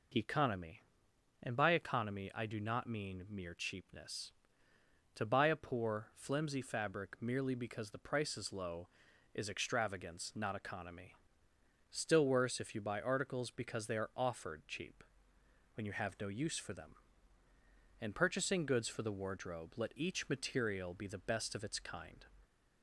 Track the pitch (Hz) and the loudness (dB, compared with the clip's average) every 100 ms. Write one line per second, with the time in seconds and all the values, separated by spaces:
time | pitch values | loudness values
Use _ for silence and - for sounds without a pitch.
0 | _ 120 - 147 139 95 82 - _ _ | _ 0 2 4 4 2 -4 -12 _ _
1 | _ _ _ _ 135 123 156 170 - 127 | _ _ _ _ -4 4 6 6 4 0
2 | 107 98 95 - 110 107 107 120 - 110 | 2 -2 -4 -4 -2 0 2 0 0 -4
3 | 98 92 92 101 87 85 - 95 - - | -4 -6 -6 -6 -6 -6 -6 -6 -10 -16
4 | 78 - - - _ _ _ _ _ _ | -10 -8 -10 -14 _ _ _ _ _ _
5 | _ - 110 127 151 156 - 123 113 107 | _ -4 4 6 6 4 0 0 2 0
6 | 110 - - 139 156 139 123 113 104 101 | -4 -14 -2 0 0 -2 -2 -2 -2 -4
7 | 95 - 113 131 135 127 120 - 107 - | -8 -4 0 2 2 0 -2 -4 -8 -10
8 | - 143 151 - 101 98 90 85 90 - | -2 0 0 -2 -6 -4 -2 -4 -8 -18
9 | - - _ - 104 95 - 127 107 95 | -20 -20 _ -6 -4 -2 0 2 2 -2
10 | 87 85 - 107 107 98 - 95 87 87 | -8 -8 -8 -2 -2 -2 -6 -8 -8 -12
11 | 92 - _ _ _ _ _ _ _ - | -16 -20 _ _ _ _ _ _ _ -6
12 | - 160 135 127 127 - 107 110 104 101 | 6 8 8 6 4 0 -4 -2 -2 0
13 | 123 131 135 127 120 - 120 117 107 110 | 2 2 0 -2 -4 -6 -4 -4 0 0
14 | 110 - 127 120 - 78 - - 85 - | 0 2 0 0 -8 -10 -10 -10 -10 -14
15 | - - _ _ - - _ - 107 - | -20 -20 _ _ -20 -20 _ -6 -4 -2
16 | 104 - 101 101 160 - - 92 76 - | -2 -2 -6 -2 -2 -2 -6 -10 -10 -18
17 | - _ - - _ - - - - - | -20 _ -20 -20 _ -20 -20 -20 -20 -6
18 | 110 - 180 196 - 190 143 123 113 - | -6 4 4 4 2 2 4 4 2 -2
19 | 110 98 95 95 95 85 - - 110 - | -2 -2 -4 -4 -6 -6 -6 -4 -4 -2
20 | 170 - - 135 - 131 110 95 90 92 | -2 -2 -2 -2 0 2 2 0 -2 -4
21 | 101 98 - 113 - 110 104 - - 85 | -6 -6 0 0 0 -4 -4 -6 -8 -10
22 | 85 - - - - _ _ _ | -12 -16 -20 -20 -20 _ _ _